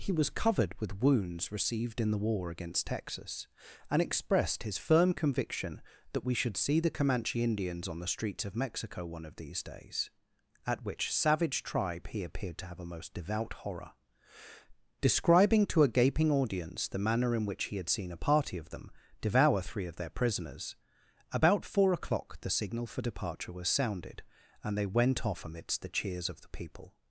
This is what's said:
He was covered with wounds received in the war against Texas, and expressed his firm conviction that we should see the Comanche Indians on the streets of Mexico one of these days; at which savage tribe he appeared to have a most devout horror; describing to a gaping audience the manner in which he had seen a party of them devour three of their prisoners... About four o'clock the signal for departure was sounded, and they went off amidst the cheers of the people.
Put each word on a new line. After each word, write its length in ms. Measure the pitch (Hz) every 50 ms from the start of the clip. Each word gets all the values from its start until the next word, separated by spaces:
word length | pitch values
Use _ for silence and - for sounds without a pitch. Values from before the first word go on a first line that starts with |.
He 100 | - -
was 200 | 180 156 147 -
covered 420 | - - - 226 208 139 107 - - -
with 220 | 110 92 95 98 117
wounds 480 | 143 143 113 95 90 85 85 - -
received 500 | 104 101 - - 120 110 117 117 110 -
in 80 | 110 107
the 80 | 107
war 320 | 104 104 110 110 98 90 85
against 380 | 82 - 87 85 85 - -
Texas, 600 | - 127 - - - - - - - - - - _ _ _ - - - - - -
and 100 | 214 160
expressed 640 | 175 - - - - - 196 165 107 82 - - -
his 160 | 113 98 -
firm 340 | - - 160 160 180 185 175
conviction 720 | - - 147 131 - 117 - - - - 87 78 - - - - - _ - -
that 120 | 135 -
we 80 | 123 127
should 240 | - - 120 98
see 220 | - - - 147 165
the 100 | 156 165
Comanche 540 | - - 143 139 127 120 - - - 117 120
Indians 440 | 117 113 98 95 90 87 87 87
on 120 | 98 82 82
the 100 | 87 -
streets 340 | - - 117 107 95 - -
of 120 | 101 87
Mexico 500 | 113 135 120 - - - 104 - 90 87
one 200 | 85 82 80 80
of 100 | 78 -
these 260 | - 82 73 87 -
days; 480 | - - 62 50 - - - - - - _ _ _ _ _ _ _ _ _ _ _
at 180 | - 120 - 120
which 300 | 107 - - - - -
savage 480 | - - 156 151 151 170 147 - -
tribe 460 | - - - 135 101 90 85 87 -
he 160 | - - 104 90
appeared 340 | 85 _ - - 90 80
to 80 | - 92
have 140 | 90 87 85
a 60 | 87
most 280 | 87 85 82 - - _
devout 400 | 90 82 85 104 107 113 - - -
horror; 320 | - 101 92 85 - - - _ _ _ _ _ _ - - - - - - - - _ - _ _ _ _ _
describing 680 | - 127 - - - - 170 180 202 196 220 214 208
to 160 | - - 165 147
a 40 |
gaping 440 | 127 - 131 120 139 139 147 160 156
audience 560 | 147 139 135 113 101 90 82 80 - - -
the 180 | - - 95 101
manner 300 | 107 113 120 123 123 120
in 100 | 113 107
which 200 | 101 95 - -
he 120 | - 104
had 100 | 98 87
seen 240 | - - - 98 87
a 60 | 87
party 400 | - - 143 147 151 139 - -
of 140 | 85 78 -
them 180 | - 71 76 - - - - _ - -
devour 400 | - 107 95 127 147 151 117 95
three 240 | - - - 107 92
of 120 | 85 80
their 120 | - 85 80
prisoners... 680 | - - 123 120 107 - 85 73 65 - - - - _ _ _ _ _ _ _ _ _ _ _
About 320 | - 120 - 165 202 - -
four 300 | - - 202 196 190 185
o'clock 480 | - - - - - - - - -
the 80 | - 95
signal 380 | - - 113 92 113 117 120
for 160 | - - - 113
departure 500 | 120 - - 107 90 80 - - - 87
was 160 | 90 87 -
sounded, 540 | - - 135 113 104 92 - - - - - - _ _ - _ _ - -
and 120 | 107 104
they 120 | 104 104
went 400 | 95 98 120 120 127 127 - -
off 180 | 110 90 - -
amidst 380 | 78 80 82 - - - - -
the 60 | 90
cheers 380 | - - - 98 90 90 87
of 140 | - 80 -
the 80 | - -
people. 460 | - - 87 - - - - - _ _ _ _